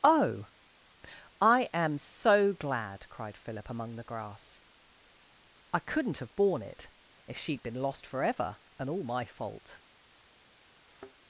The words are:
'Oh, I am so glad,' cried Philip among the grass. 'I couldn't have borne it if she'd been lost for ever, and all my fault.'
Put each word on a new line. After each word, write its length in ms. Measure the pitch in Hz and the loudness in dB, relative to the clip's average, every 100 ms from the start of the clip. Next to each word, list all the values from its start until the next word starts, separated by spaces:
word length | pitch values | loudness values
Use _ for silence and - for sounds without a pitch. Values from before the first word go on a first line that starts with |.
'Oh, 440 | 294 320 156 104 - - - - - - - - - - | 8 6 4 0 -8 -18 -20 -20 -20 -20 -20 -20 -20 2
I 280 | 214 247 247 | 6 6 2
am 240 | 170 160 147 | 0 0 0
so 560 | - - 233 208 202 | -2 2 6 8 6
glad,' 560 | 190 143 123 104 98 - | 2 -2 -2 -4 -10 -14
cried 260 | - 107 | -10 -10
Philip 340 | 101 - 107 - | -8 -8 -8 -6
among 260 | 117 113 117 | -8 -6 -10
the 60 | |
grass. 580 | 113 117 104 104 - - - - - - - - - - - - - | -8 -8 -8 -8 -8 -8 -16 -20 -20 -20 -20 -20 -20 -20 -20 -20 -6
'I 60 | 170 | -6
couldn't 380 | - 302 254 147 | -2 -2 0 -4
have 160 | 120 | -6
borne 260 | - 202 151 | 2 2 2
it 280 | 98 - - - - - - | -6 -12 -16 -20 -20 -20 -12
if 100 | 120 | -8
she'd 240 | - 135 | -4 -4
been 180 | 120 120 | -4 -4
lost 260 | 139 - - | -4 -4 -6
for 160 | 131 | 0
ever, 340 | 160 - 90 101 - - | 0 0 -4 -4 -18 -8
and 100 | 135 | -4
all 140 | 185 | -4
my 220 | 123 123 | -2 -4
fault.' 560 | 117 - 107 110 - - - - - - - - - - - - - - - - | -4 -6 -8 -8 -16 -20 -20 -20 -20 -20 -20 -20 -20 -20 -20 -20 -20 -20 -20 -20